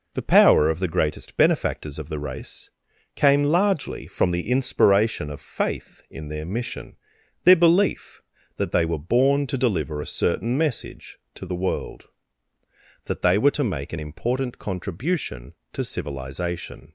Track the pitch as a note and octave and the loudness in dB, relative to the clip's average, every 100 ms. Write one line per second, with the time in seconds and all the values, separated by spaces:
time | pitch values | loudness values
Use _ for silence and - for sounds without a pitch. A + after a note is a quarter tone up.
0 | _ - - F3+ F#3+ E2+ D2+ E2 F2+ E2+ | _ -6 4 6 8 6 4 2 0 2
1 | D#2 D#2+ - - D3+ - D#2 C2+ D2+ D2 | 2 0 -10 2 2 2 -2 -4 -8 -6
2 | D2+ D2+ C#2+ C2 - - - _ _ _ | -6 -4 -4 -6 -8 -10 -12 _ _ _
3 | _ - C#3+ C#3+ C#3+ E3+ G3+ E3+ - A#1+ | _ 0 2 4 2 2 2 0 -4 -8
4 | F2 - F#2 F2 F2+ C3 - - G#2+ G2 | -10 0 2 2 0 0 0 4 6 6
5 | A2+ - D2+ C#2+ - - G3 C2+ - - | 2 -2 -6 -6 -10 -4 -2 -2 -10 -20
6 | _ - D2+ D2+ D#2+ A2 A#2 - A1+ - | _ -8 -6 -4 -4 -4 -4 -8 -12 -16
7 | _ _ _ _ - F3+ E3+ F3 G3+ - | _ _ _ _ 4 6 6 4 2 -2
8 | - - _ _ _ - G2 F#2 E2 D#2+ | -16 -20 _ _ _ -4 -2 0 0 -2
9 | D#2+ A#2+ C3+ C#3 C#3 C3 B2 F2+ D2 D2 | 0 2 2 2 -2 0 0 0 -2 -4
10 | D2 - F2+ E2 A2+ C3 D#3 - - C#2+ | -4 0 0 0 -2 0 0 -2 -10 -12
11 | - - _ - F2+ F2+ F#2 D#2 B1 A1+ | -16 -20 _ -12 -6 -2 0 -2 -6 -12
12 | - _ _ _ _ _ _ _ _ _ | -20 _ _ _ _ _ _ _ _ _
13 | - F#2 F#2 G2 C3+ - B2 D2 C#2+ D#2 | -6 0 2 4 2 2 -2 -2 -4 -6
14 | D2+ - A#2 C3 B2+ - - F#2 - F2 | -6 -4 -2 -2 -4 -6 -4 -4 -4 -4
15 | C#3+ F3+ - B1 B1 - _ - B2 - | -2 -2 -4 -8 -12 -16 _ -6 -4 -4
16 | D2 C2+ C2+ C#2 F2 F2 - A#1 - | -4 -6 -6 -4 -4 -4 -8 -14 -14